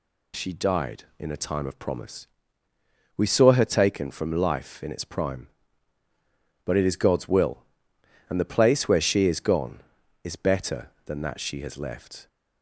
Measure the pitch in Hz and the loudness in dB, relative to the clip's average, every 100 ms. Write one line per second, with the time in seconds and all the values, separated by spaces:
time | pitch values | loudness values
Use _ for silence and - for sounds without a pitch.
0 | _ _ _ - 95 87 98 90 65 55 | _ _ _ -10 -10 -4 0 0 -2 -10
1 | - _ 80 73 - 73 69 - - 64 | -20 _ -8 -8 -6 -6 -6 -8 -8 -8
2 | 53 - - _ _ _ _ _ _ _ | -10 -18 -20 _ _ _ _ _ _ _
3 | _ - 104 - 131 127 113 - 101 - | _ -2 0 8 8 8 2 4 2 2
4 | 67 - 80 82 90 69 - - 76 - | -8 -6 -4 0 0 -2 -6 -12 -10 -10
5 | - - 76 65 60 _ _ _ _ _ | -10 -6 -6 -6 -14 _ _ _ _ _
6 | _ _ _ _ _ _ - 95 92 87 | _ _ _ _ _ _ 0 2 2 2
7 | 104 87 - 95 76 60 _ _ _ _ | 2 2 2 2 2 -4 _ _ _ _
8 | _ _ _ 90 87 - 113 143 - 90 | _ _ _ -4 -2 4 4 4 2 2
9 | - 101 95 80 - 85 62 64 - _ | 2 2 2 0 0 -2 -2 -12 -20 _
10 | _ _ 87 - 95 95 - 62 - _ | _ _ -14 -2 0 0 -2 -10 -10 _
11 | - 73 73 - - 69 69 67 69 58 | -10 -6 -6 -8 -10 -8 -10 -8 -10 -10
12 | - - - _ _ _ | -16 -20 -20 _ _ _